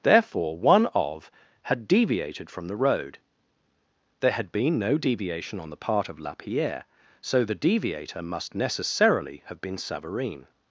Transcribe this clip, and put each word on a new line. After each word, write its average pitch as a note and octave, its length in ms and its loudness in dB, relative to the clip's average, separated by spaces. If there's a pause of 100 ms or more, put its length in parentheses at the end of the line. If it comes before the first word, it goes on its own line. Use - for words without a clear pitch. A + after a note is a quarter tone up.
Therefore, F#2 540 4
one E3+ 360 6
of D#2 380 -2 (320)
had A#2+ 240 -2
deviated G2 640 2
from F2 180 -8
the G2 80 -6
road. G2+ 440 0 (1000)
There B2+ 120 4
had G2+ 200 -4
been A#2+ 280 2
no G#2+ 180 2
deviation G2+ 640 -2
on D#2+ 100 -10
the D#2 80 -12
part G#2 320 -2
of D#2+ 100 -12
Lapierre, D#2+ 640 -6 (360)
so B2+ 220 2
the G#2 120 -2
deviator F#2 680 -2
must E2+ 340 -8
necessarily G2 880 0
have E2+ 160 -12
been F#2+ 160 -6
Savareen. E2 680 -6 (240)